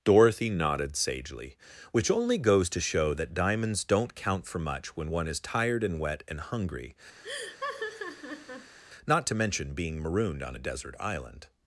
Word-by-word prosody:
Dorothy 115 +2 +8
nodded 75 -6 0
sagely. 65 -2 -3 0.3
"Which 115 +6 +3
only 235 +4 +3
goes 95 -3 +6
to 90 - -2
show 75 -3 +2
that 80 +3 -5
diamonds 100 +2 +1
don't 105 +4 +2
count 95 -4 -2
for - - -5
much 75 -5 -5
when 80 -1 -5
one 85 -1 -1
is 80 - -2
tired 115 -1 0
and 85 -6 -1
wet 75 -1 -3
and 80 -2 -8
hungry, 90 - -6 2.1
not 150 +2 +4
to - - 0
mention 100 -10 0
being 80 +2 -4
marooned 80 -1 -1
on 65 -2 -8
a - - -12
desert - - -7
island!" - - -7
90 Hz, 160 wpm, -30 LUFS, 75-110 Hz, 2.1 s, Dorothy